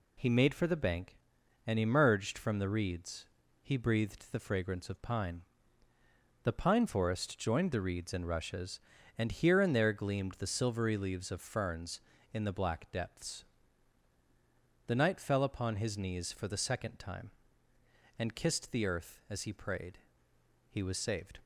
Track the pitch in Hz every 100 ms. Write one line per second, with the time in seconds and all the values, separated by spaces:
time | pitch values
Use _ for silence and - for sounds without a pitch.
0 | _ - 131 120 139 - 170 170 95 87
1 | - - _ _ _ _ - 110 110 139
2 | 139 104 101 - - 104 98 107 98 85
3 | - - - _ _ _ - 135 117 110
4 | 107 - - 120 - 98 92 90 - 95
5 | - 113 92 85 - _ _ _ _ _
6 | _ _ _ _ - - 175 226 233 101
7 | 87 90 - - - 123 185 123 92 87
8 | 85 92 85 82 - 92 90 - - -
9 | - - 113 - 165 185 196 123 110 104
10 | 101 101 95 - 95 - 123 117 113 107
11 | 98 92 92 92 - - 95 82 85 -
12 | _ _ _ 110 104 95 92 80 - 90
13 | 87 - - - - _ _ _ _ _
14 | _ _ _ _ _ _ _ _ - 120
15 | 160 190 - 135 135 - 117 101 113 104
16 | 95 90 85 - 101 101 - 127 - -
17 | - 92 107 _ _ _ _ _ _ _
18 | _ - 117 - 165 - - 123 101 85
19 | - - _ 101 - 101 - 92 90 -
20 | _ _ _ _ _ _ _ 107 92 92
21 | - 92 87 -